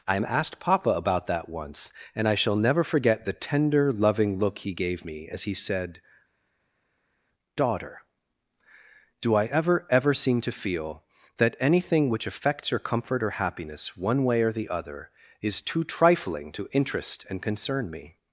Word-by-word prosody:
"I - - +2
asked - - -1
papa - - +3
about 90 -1 0
that 85 -1 -3
once, 75 -3 -9 0.2
and 110 0 0
I 110 - +4
shall 105 +1 +2
never 125 +11 +3
forget 115 -9 +2
the 95 - -2
tender, 145 +1 +2
loving 105 -3 +2
look 105 -1 -1
he 100 - -6
gave 90 0 -4
me 80 0 -11
as - - -4
he 100 - -3
said: 90 -3 -2 1.6
'Daughter, - - -2 1.2
do 115 -2 +2
I 105 +1 +3
ever 170 +5 +2
ever 135 +3 +5
seem 125 -2 +3
to 120 +1 -4
feel 80 -9 -5 0.3
that 115 0 +2
anything 160 +1 +3
which 115 -1 -2
affects 145 +1 -2
your - - +1
comfort 120 +2 -2
or 105 -2 0
happiness 85 -6 -4
one 115 +9 +1
way 120 -2 +3
or 115 -1 +2
the 110 -1 -5
other, - - -7 0.3
is 105 -3 0
too 165 0 -1
trifling 165 - +2
to 100 - -8
interest 140 0 -1
and 95 -1 -7
concern 110 +2 -1
me?' 80 - -14
110 Hz, 165 wpm, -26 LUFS, 90-135 Hz, 1.6 s, ever